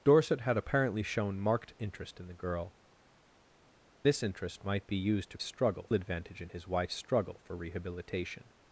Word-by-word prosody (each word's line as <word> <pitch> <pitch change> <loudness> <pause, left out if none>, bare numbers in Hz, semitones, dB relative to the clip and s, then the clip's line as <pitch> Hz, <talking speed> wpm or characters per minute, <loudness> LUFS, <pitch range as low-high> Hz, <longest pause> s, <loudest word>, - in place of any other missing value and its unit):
Dorset 155 0 +8
had 120 -1 +2
apparently 110 0 +3
shown 100 -3 -1
marked 110 +3 +1
interest 105 -5 -8
in 90 - -12
the 90 - -12
girl, 90 -1 -4 1.3
this 145 -1 +6
interest 95 -4 -4
might 100 0 -1
be 100 - -1
used 100 0 +1
to - - -13
struggle - - 0
advantage 90 -3 -2
in 85 - -9
his 90 0 -11
wife's 90 -1 0
struggle - - 0
for - - -10
rehabilitation. 90 +1 -6
95 Hz, 160 wpm, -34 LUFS, 90-110 Hz, 1.3 s, Dorset